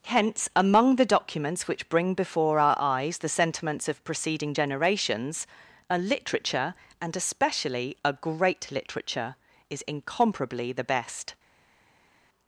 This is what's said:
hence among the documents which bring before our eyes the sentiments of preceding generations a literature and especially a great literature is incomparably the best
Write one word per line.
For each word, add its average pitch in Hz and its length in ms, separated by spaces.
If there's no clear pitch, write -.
hence 220 520
among 214 400
the 247 100
documents 170 600
which - 220
bring 180 260
before 160 440
our 147 200
eyes 139 400
the 160 100
sentiments 156 580
of - 160
preceding 151 520
generations 143 920
a 180 80
literature 180 760
and 170 140
especially 139 880
a 143 100
great 165 580
literature - 640
is 143 120
incomparably 139 920
the 123 140
best - 480